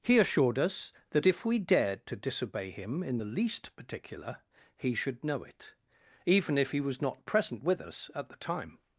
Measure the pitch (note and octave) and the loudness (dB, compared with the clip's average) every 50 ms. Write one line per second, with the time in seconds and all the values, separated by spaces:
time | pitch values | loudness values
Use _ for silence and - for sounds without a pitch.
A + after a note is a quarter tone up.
0 | _ - B3 A#3+ G3 - - D#3+ C3+ B2 A2 B2+ D3+ G3 - - - - _ - | _ 6 6 6 6 6 4 4 4 4 4 2 0 0 0 -6 -10 -12 _ -20
1 | _ _ - D3+ D3 F#3 F3+ - - A3+ A#3+ A#3 F#3 - F#3+ D3 A2+ G2 G2 - | _ _ 0 4 4 4 4 4 0 0 0 0 4 4 4 4 4 2 -2 -4
2 | _ - B2 G2+ - C3+ - - B2+ G2+ - G#2+ F#2+ F#2+ F#2 - F#2 G2+ C3+ E3+ | _ -8 -8 -4 -4 -4 -2 -2 -4 -4 -4 -6 -6 -6 -8 -8 -6 -4 -4 -4
3 | F3+ D3 B2 A#2 A2 G#2 A2+ E3+ A#3+ A3 - - - - _ - B2+ - - F#2+ | -2 -2 -2 -2 -2 -2 -2 -2 -2 -2 -2 -6 -12 -14 _ -18 -10 -10 -10 -10
4 | - - - D2 D#2 A2 - - _ _ _ _ - _ _ _ - B2+ A#2+ - | -10 -12 -14 -10 -10 -10 -10 -10 _ _ _ _ -20 _ _ _ -4 -2 -2 -2
5 | - C3+ B2+ - - D3+ D3 A#2 D#2 - - _ - - _ _ _ _ _ _ | -4 -4 -6 -4 -4 -4 -4 -4 -6 -12 -18 _ -20 -20 _ _ _ _ _ _
6 | _ _ _ _ _ E3+ F#3 G3 - - D3 C#3 C3+ - - C#3+ C#3 C#3 B2+ - | _ _ _ _ _ 4 4 4 4 2 2 2 2 0 0 -2 -2 -2 -2 -2
7 | D3 C3 - - _ - - G#3+ G3 - A#2+ G#2 B2 E3+ F#3 - - E2 - - | -2 -4 -4 -6 _ 0 0 0 0 0 -8 -4 0 0 0 0 -2 -12 -12 -12
8 | - - - D3 C3+ _ - _ - - F3 E3 F#2+ D#2+ - _ _ _ _ | -12 -8 -8 -8 -8 _ -12 _ -6 -4 -4 -4 -6 -10 -14 _ _ _ _